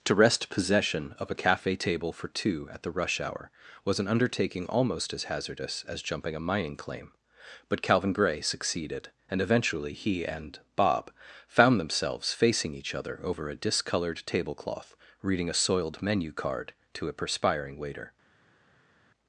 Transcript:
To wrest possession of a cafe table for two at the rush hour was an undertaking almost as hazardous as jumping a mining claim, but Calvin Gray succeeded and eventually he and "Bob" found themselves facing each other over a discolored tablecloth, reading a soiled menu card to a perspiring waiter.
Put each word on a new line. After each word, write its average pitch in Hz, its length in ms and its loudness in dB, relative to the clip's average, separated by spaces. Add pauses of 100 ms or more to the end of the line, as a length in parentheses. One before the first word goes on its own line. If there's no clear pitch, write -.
To 107 100 4
wrest 110 340 6
possession 90 680 0
of 98 100 -8
a - 60 -4
cafe 95 400 2
table 85 360 -2
for - 160 -10
two 78 460 -2
at - 80 -14
the 90 100 -6
rush - 300 -2
hour - 300 -8 (340)
was 98 140 2
an 101 80 0
undertaking 107 580 0
almost 107 480 0
as - 120 -6
hazardous 69 640 -6
as - 140 -6
jumping 80 340 -4
a 78 40 -4
mining 85 360 -2
claim, - 360 -12 (580)
but - 140 0
Calvin 95 280 4
Gray 90 300 2
succeeded - 680 -6 (200)
and 92 120 -2
eventually 92 520 2
he 87 320 -2
and 78 320 -8 (180)
"Bob" 76 360 4 (360)
found 120 320 8
themselves 73 540 -4
facing 113 400 2
each 69 220 -8
other - 280 -6
over 82 240 -4
a 73 80 -6
discolored 85 680 -2
tablecloth, - 680 -6 (260)
reading 87 300 0
a - 80 -2
soiled 87 420 0
menu 95 300 0
card 65 420 -4 (220)
to - 120 -4
a 73 60 -4
perspiring 73 640 -2
waiter. 71 340 -10 (1160)